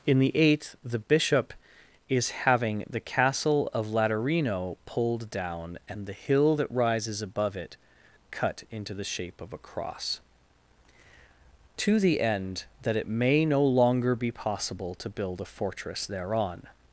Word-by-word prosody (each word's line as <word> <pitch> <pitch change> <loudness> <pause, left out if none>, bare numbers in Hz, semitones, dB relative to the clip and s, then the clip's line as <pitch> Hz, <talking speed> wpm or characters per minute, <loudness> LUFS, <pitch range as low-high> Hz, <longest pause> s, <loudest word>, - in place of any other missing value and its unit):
In 135 -2 +5
the 135 0 +3
eighth 150 -1 +4
the 120 -2 -4
Bishop 145 +1 +3 0.6
is 125 -2 +2
having 115 -5 +2
the 115 - -4
Castle 135 +5 +2
of 110 -1 -2
Laterino 110 - 0
pulled 115 -2 -2
down 85 -3 -6
and 105 -1 -9
the 100 - -9
hill 145 +8 +3
that 145 -4 -2
rises 115 -3 0
above 105 0 -3
it - - -10 0.5
cut - - -3
into 105 -2 -8
the 100 +1 -7
shape 90 -2 -6
of - - -12
a - - -9
cross, - - -5 1.6
to 210 +2 +4
the 185 -6 +3
end 95 -4 -1 0.2
that 115 -4 0
it 110 - -2
may 125 +8 +4
no 145 -2 +3
longer 125 -2 +4
be 120 0 -2
possible 95 -5 -5
to - - -9
build 95 -3 -6
a - - -6
fortress - - -6
thereon. 95 -1 -3
115 Hz, 150 wpm, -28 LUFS, 100-135 Hz, 1.6 s, In